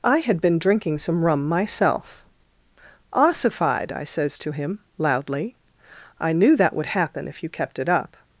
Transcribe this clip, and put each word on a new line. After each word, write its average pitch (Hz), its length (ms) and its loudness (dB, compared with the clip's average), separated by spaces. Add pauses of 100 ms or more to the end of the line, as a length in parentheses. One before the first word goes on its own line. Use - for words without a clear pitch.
I 269 160 4
had 233 220 0
been 170 160 4
drinking 175 420 0
some 170 240 0
rum 147 240 2
myself. 175 760 0 (880)
"'Ossified!' 220 800 2
I - 120 -6
says 147 360 -2
to 156 120 -6
him, 147 280 -6 (180)
loudly. 143 580 -2 (640)
'I 165 140 0
knew 214 220 6
that 196 200 2
would 156 120 -4
happen 151 400 -4
if - 160 -12
you 160 60 -8
kept - 300 -6
it 135 100 -2
up.' 170 280 -2 (240)